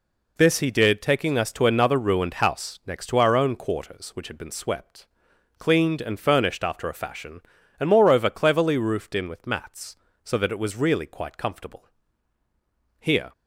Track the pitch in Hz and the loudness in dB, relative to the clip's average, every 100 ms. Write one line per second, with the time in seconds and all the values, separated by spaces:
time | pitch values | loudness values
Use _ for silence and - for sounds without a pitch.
0 | _ _ _ - 160 - 143 113 107 107 | _ _ _ 2 4 4 -2 4 4 4
1 | - 143 160 131 110 - 120 117 120 139 | 0 -2 0 -2 -2 2 2 4 2 2
2 | 104 92 90 - 104 - - - - 85 | 2 0 -2 0 -2 -2 -12 -14 -14 -12
3 | - 123 113 120 139 113 - 80 - - | -2 2 4 4 0 -2 -4 -6 -6 -18
4 | - - - 76 80 - - 98 _ - | -14 -14 -14 -14 -14 -10 -6 -6 _ -20
5 | _ _ _ _ _ _ - 165 160 156 | _ _ _ _ _ _ 0 2 2 -2
6 | 117 104 - 143 101 - 87 - 85 - | -6 -4 0 2 0 -4 -8 -6 -10 -10
7 | 65 - 80 82 _ _ _ _ 151 214 | -12 -12 -16 -18 _ _ _ _ 2 6
8 | 202 127 107 - 156 151 165 143 110 107 | 8 6 2 2 2 2 0 0 0 -2
9 | - 101 90 82 - 101 - - - - | -4 -6 -6 -10 -8 -8 -8 -18 -18 -18
10 | _ _ - 113 98 104 107 104 151 123 | _ _ -6 -2 -2 -2 -6 -2 -2 -2
11 | 76 - 73 - 117 92 - - _ _ | -4 -10 -12 -6 -8 -8 -18 -18 _ _
12 | _ _ _ _ _ _ _ _ _ _ | _ _ _ _ _ _ _ _ _ _
13 | - 131 64 _ | -2 -2 -2 _